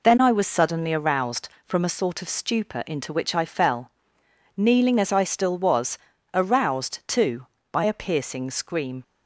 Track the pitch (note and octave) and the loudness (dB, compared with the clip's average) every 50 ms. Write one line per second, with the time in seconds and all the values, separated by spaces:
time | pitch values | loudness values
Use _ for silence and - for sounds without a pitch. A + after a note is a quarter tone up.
0 | - A3+ A#3 B3 B3+ B3+ A#3 G3+ G3 - - - E3 D#3 E3 E3 E3 D#3+ D#3+ D#3 | 6 6 6 6 6 4 4 2 0 0 2 2 2 2 0 -4 -2 -2 -2 0
1 | D3+ D#3 C#3+ C3+ B2+ A#2+ A#2+ - - - - _ _ _ - F3+ F3 F3 - - | 0 0 0 0 -2 -4 -6 -8 -10 -12 -20 _ _ _ 0 0 0 0 -2 -2
2 | F#3+ F3+ F3 - F3 - - - - - - - G#3 _ - B2 - - D#3+ C#3+ | -2 -2 -2 -6 -10 -8 -8 -8 -4 -2 -2 -2 -2 _ -8 -10 -8 -6 -8 -8
3 | - - D3+ E3 - - - E3+ E3 - - - F3+ D3+ B2 A#2+ B2 - _ _ | -8 -4 -4 -4 -4 -2 -2 -2 -2 -2 0 2 2 2 2 -2 -6 -14 _ _
4 | _ _ _ _ _ _ _ _ _ _ _ - G3+ A#3 B3 B3 B3+ B3+ B3 A3+ | _ _ _ _ _ _ _ _ _ _ _ 2 4 4 6 6 4 4 4 2
5 | G3 - G3 G3 F#3+ - - - G3 F3+ F3+ F3 F#3 F#3 C#3+ A#2 B2 - - - | 2 2 2 0 0 0 -2 -2 -2 -2 -2 0 2 2 2 2 0 -2 -8 -12
6 | _ _ _ _ _ _ - F#3 F#3 F#3 A#3+ C4 B3 D#3 C3 C3 B2+ - - - | _ _ _ _ _ _ -2 -2 0 2 0 0 2 0 -2 -4 -6 -8 -10 -14
7 | _ - - B3 G#3+ C#3+ A#2 A#2+ C3 _ _ _ _ _ - D3+ E3+ G#3+ G#3+ - | _ -4 0 0 0 0 -2 -6 -12 _ _ _ _ _ -4 0 0 0 -2 -4
8 | - - F3 C#3+ B2+ - - C3 B2+ C3 - - - - E3+ E3 C#3+ B2+ B2+ C3 | -4 -2 -2 -2 -2 -4 -8 -8 -8 -6 -8 -8 -8 -6 -6 -4 -4 -4 -8 -12
9 | B2+ _ _ _ _ | -14 _ _ _ _